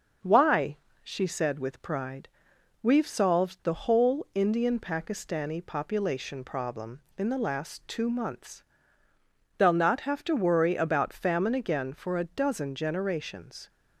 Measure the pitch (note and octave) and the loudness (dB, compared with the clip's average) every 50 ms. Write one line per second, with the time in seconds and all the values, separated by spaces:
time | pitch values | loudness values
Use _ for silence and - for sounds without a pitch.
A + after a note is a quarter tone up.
0 | _ _ _ _ - F3+ G3 B3 D4+ D#4+ B3 E3 C#3 - D3 _ _ _ _ _ | _ _ _ _ 2 6 6 6 8 6 4 2 0 -2 -6 _ _ _ _ _
1 | _ - - - F#3+ F3 - - E3+ D3 C#3 D3+ C3 C3+ - - - - D#3+ C#3 | _ -12 -4 -2 -2 -2 0 0 0 0 0 -2 -4 -6 -6 -8 -8 -6 -4 -4
2 | C3 C3 C3+ C3+ - - _ _ _ _ _ _ _ _ _ _ - A3 C#4 D4+ | -4 -6 -10 -12 -16 -18 _ _ _ _ _ _ _ _ _ _ 2 4 6 6
3 | D4 - - - G3+ F#3 E3+ F3 F#3 F3+ - _ _ E3+ E3 - - - A3+ A#3 | 4 2 0 2 4 4 4 4 2 0 -4 _ _ -2 -2 -2 2 4 6 6
4 | A#3+ B3 C4+ C#4+ - _ _ G3 G3 G#3 A3 A#3 A#3+ A#3+ A#3+ A3+ - - E3 D#3+ | 6 4 4 0 -4 _ _ 0 2 2 2 2 2 0 0 -2 -2 -4 -6 -6
5 | D#3+ - G3+ - - - F3 D#3 D3 D3 D#3 E3+ F3+ - - D3+ D#3 - G#3+ G#3+ | -4 -6 -8 -10 -6 -4 -4 -4 -2 -2 -4 -6 -8 -6 -6 -6 -4 -2 -2 -2
6 | G3+ F3+ C3+ C3 - - C#3+ C3+ B2+ - - C3+ B2 B2 B2 A2+ A2 A2+ A#2+ C#3+ | 0 -2 -2 -4 -6 -10 -10 -10 -10 -6 -6 -4 -4 -4 -6 -8 -10 -10 -12 -16
7 | _ _ _ - G3 A3+ C4 C4+ A#3 D#3 C#3 C#3 D#3+ - - - _ - - - | _ _ _ -4 -4 -2 -2 -2 -2 -2 -2 -4 -6 -10 -16 -18 _ -10 -4 -2
8 | A3+ A#3+ A#3+ B3 A#3 D#3+ - _ - - - - _ _ _ _ _ _ _ _ | -2 -2 -2 -2 -4 -6 -8 _ -16 -20 -20 -20 _ _ _ _ _ _ _ _
9 | _ _ _ _ _ _ _ _ _ _ _ - G3+ F3+ E3+ E3+ E3+ E3+ A3 - | _ _ _ _ _ _ _ _ _ _ _ 4 4 4 6 4 4 2 2 0
10 | - F#3+ F#3+ - - - E4 A#3+ F#3+ F3 F3 E3 D#3+ E3+ F3+ - D#3+ D#3 D#3+ D3 | -2 -6 -6 -4 -2 -2 0 2 2 2 4 4 4 2 2 0 0 0 2 0
11 | B2 - - - - F#3 E3+ E3+ F#3 A3 B3 C4 A3+ - D#3+ C#3 C3 C3 D3 - | 0 -2 -4 -4 -2 0 0 0 0 0 -2 -4 -2 -2 -2 -2 -4 -6 -10 -8
12 | - F#3 F3+ F3 F3 E3 _ - C#4 C#4+ B3+ - D3 C#3 C3+ C3+ D#3+ D#3 D#3 F#3 | -6 -4 -4 -4 -4 -6 _ -2 -2 -2 -2 -2 -4 -6 -4 -4 -4 -2 -2 -2
13 | G3 G3 F3+ D#3 - - - F#2 E2+ C3+ - - - - _ _ _ _ _ _ | -2 -2 -2 -4 -6 -8 -12 -14 -16 -16 -18 -18 -18 -20 _ _ _ _ _ _